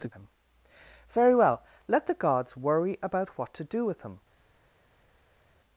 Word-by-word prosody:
The 120 - -9
Him; 100 +2 -23 0.8
very 245 +2 +5
well, 230 - +5 0.2
let - - +1
the 355 - -1
Gods 125 - -1
worry 160 +8 0
about 190 0 -4
what - - -8
to 160 - -7
do 225 +10 -3
with 190 -7 -5
him. 95 -4 -15
170 Hz, 145 wpm, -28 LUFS, -, 0.8 s, very